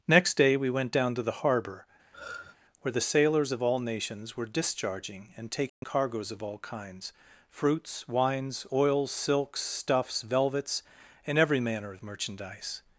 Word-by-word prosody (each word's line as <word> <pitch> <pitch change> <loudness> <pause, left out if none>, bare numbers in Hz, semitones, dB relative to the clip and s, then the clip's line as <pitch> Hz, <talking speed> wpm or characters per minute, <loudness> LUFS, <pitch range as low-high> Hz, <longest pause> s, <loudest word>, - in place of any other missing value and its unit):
Next 175 +3 +8
day 135 0 +6
we 135 -1 -1
went 130 -1 -1
down 125 -2 +2
to 125 - -2
the 115 - -3
harbour, - - 0 1.0
where - - -2
the - - 0
sailors 150 -2 +4
of 125 -1 -4
all 125 +1 +2
nations 115 -1 -5
were 120 -2 -4
discharging 105 - -2
and 115 0 -11
taking 135 0 -4
cargoes 130 -5 -2
of 110 - -11
all 105 -1 -8
kinds: 100 -4 -10 0.4
fruits, 150 +2 -1
wines, 130 +1 0
oils, 140 0 +3
silks, 140 -1 0
stuffs, 130 -2 0
velvets, 135 +4 0 0.4
and 145 0 -1
every 155 -3 +5
manner 110 -4 -3
of 95 +2 -17
merchandise. 100 -1 -7
125 Hz, 150 wpm, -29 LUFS, 110-140 Hz, 1.0 s, Next